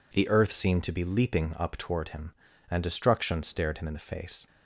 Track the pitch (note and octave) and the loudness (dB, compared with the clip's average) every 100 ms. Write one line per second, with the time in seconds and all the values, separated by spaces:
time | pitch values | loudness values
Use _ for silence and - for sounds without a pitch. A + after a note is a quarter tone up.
0 | _ - G2+ G#2+ G#2+ - G2 F2+ E2 E2+ | _ 0 4 4 4 2 2 2 0 -4
1 | F2 G2+ B2+ F2 D#2+ D#2 E2 - - E2+ | -2 0 2 2 0 -2 -6 -6 -4 -4
2 | D#2 D2+ D2+ _ _ _ - F2 E2+ - | -4 -8 -12 _ _ _ -4 -2 0 2
3 | B2 A2+ - E2 - - D#2+ D2+ D#2+ D2+ | 4 4 0 -2 -2 0 -2 -2 -6 -8
4 | - E2 E2+ - - _ | -10 -10 -8 -12 -14 _